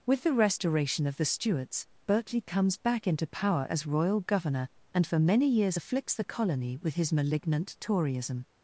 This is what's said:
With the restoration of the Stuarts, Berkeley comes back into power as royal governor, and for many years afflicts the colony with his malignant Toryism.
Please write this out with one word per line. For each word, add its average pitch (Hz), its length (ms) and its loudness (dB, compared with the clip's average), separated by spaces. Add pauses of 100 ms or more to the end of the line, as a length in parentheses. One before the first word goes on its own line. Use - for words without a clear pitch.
With 262 200 2
the 320 100 2
restoration 160 720 2
of 139 140 -4
the 156 80 2
Stuarts, - 600 -4 (200)
Berkeley 226 340 0
comes 190 380 0
back 240 280 -2
into 160 220 0
power 185 400 0
as 151 180 -4
royal 170 360 2
governor, 147 480 -2 (240)
and 180 120 2
for 160 140 2
many 202 260 4
years 214 320 2
afflicts - 400 -4
the 208 120 -4
colony 131 520 -2
with 160 180 -4
his 165 180 0
malignant 151 680 0
Toryism. 131 680 -2 (180)